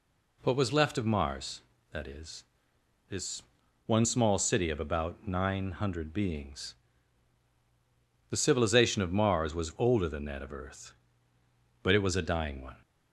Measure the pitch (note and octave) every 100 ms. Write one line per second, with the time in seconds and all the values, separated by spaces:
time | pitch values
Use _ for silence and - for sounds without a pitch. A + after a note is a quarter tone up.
0 | _ _ _ _ - B2+ A#2+ D3 D3 -
1 | A2 G#2 D2 C#2 - - _ _ _ D#2
2 | D2 C#2+ D#2+ - _ _ _ _ _ _
3 | _ F#2+ - - - _ _ _ - A2+
4 | A2+ B2+ A2 G2 - A#2 E2+ D#2 D2+ E2
5 | E2 - - F2+ F#2+ G2 F#2+ F2 G#2 F2
6 | D#2 G#2 G2 D2+ C#2+ C2+ - - _ _
7 | _ _ _ _ _ _ _ _ _ _
8 | _ _ _ A2 - C3 A2 A#2+ A#2 -
9 | F2+ G2 G#2+ E2+ D#2+ E2 D#2+ - A#2+ A#2+
10 | E2 D2 D2 C#2 C#2+ C#2+ - - - _
11 | _ _ _ _ _ _ _ _ F#2+ G2+
12 | G2 F2+ D#2+ E2 D#2 C2+ C2+ - _ _
13 | _